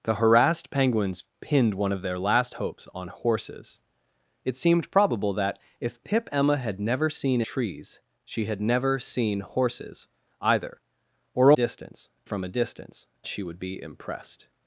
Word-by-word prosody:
The 110 - 0
harassed 115 +10 +5
Penguins 110 - +1 0.2
pinned 125 -9 +3
one 100 0 0
of 95 -2 -3
their 90 -1 -3
last 120 +7 +2
hopes - - -6
on 90 -1 -8
horses. 115 +3 -3 0.7
It 130 -1 -2
seemed 170 +3 +2
probable 120 - +3
that 100 0 -1 0.2
if 120 0 -6
Pip 225 +2 -1
Emma 145 +1 +3
had 110 -7 -4
never 130 +9 +1
seen 130 -5 0
trees, 115 -3 -5 0.2
she 110 - -4
had 105 -1 -4
never 125 +5 +2
seen 110 -5 -1
horses, 125 +4 -3 0.3
either - - +1 0.5
or 130 +3 +8
distance 125 -5 +1
from 100 -3 -5
a - - -6
distance 120 +6 -5 0.2
she 100 - -5
would 85 -1 -9
be 95 +1 -7
impressed. - - -11
115 Hz, 150 wpm, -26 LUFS, 100-130 Hz, 0.7 s, or